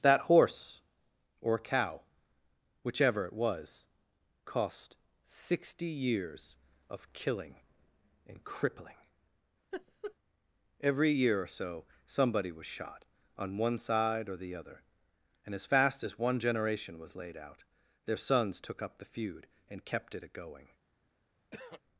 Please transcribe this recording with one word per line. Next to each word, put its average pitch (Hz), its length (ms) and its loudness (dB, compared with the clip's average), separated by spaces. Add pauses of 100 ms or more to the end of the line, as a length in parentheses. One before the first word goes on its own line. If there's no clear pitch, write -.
That 139 200 6
horse - 600 6 (600)
or 113 180 2
cow, 104 420 0 (800)
whichever 120 420 4
it 87 80 -8
was, 101 540 -2 (580)
cost - 500 -4 (300)
sixty - 600 -4
years 117 680 -2 (340)
of - 240 -10
killing 90 440 -4 (680)
and - 200 -18
crippling! - 500 -4 (1900)
Every 143 300 4
year 123 300 4
or 87 60 -6
so 87 380 -8 (200)
somebody 107 460 2
was 80 160 -12
shot, - 380 -10 (320)
on 98 200 -2
one 117 200 2
side 113 520 0
or 92 80 -6
the 90 180 -8
other; 78 280 -14 (600)
and 104 80 -6
as 98 140 -6
fast 135 360 4
as 107 140 -6
one 123 220 0
generation 110 600 0
was 82 160 -14
laid 87 220 -10
out, 73 260 -14 (420)
their 110 120 0
sons 113 420 2
took - 220 -10
up 104 160 -8
the 98 80 -14
feud 92 400 -8 (240)
and 101 160 -12
kept - 300 -6
it 90 80 -8
a - 40 -16
going. 76 420 -14 (1300)